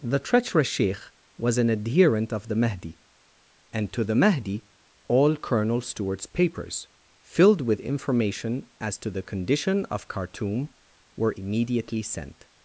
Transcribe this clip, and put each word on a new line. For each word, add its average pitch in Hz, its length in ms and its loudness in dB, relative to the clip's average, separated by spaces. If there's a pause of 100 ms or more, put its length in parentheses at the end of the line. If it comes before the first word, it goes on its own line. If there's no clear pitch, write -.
The 127 140 0
treacherous 180 500 2
Sheikh 101 300 0 (420)
was 117 200 2
an 117 120 4
adherent 113 640 2
of 107 160 -6
the 110 80 -2
Mahdi, 101 440 0 (760)
and 107 180 -4
to 117 140 -2
the 107 100 0
Mahdi 120 480 2 (460)
all 143 260 4
Colonel 117 460 0
Stewart's 95 440 -4
papers, - 640 -4 (340)
filled 196 380 4
with 113 220 0
information 120 880 -2 (120)
as 107 180 -6
to 113 120 -6
the 95 140 -6
condition 147 600 -2
of - 220 -8
Khartoum, 104 600 -4 (460)
were 113 220 0
immediately 110 640 -2
sent. - 440 -10 (180)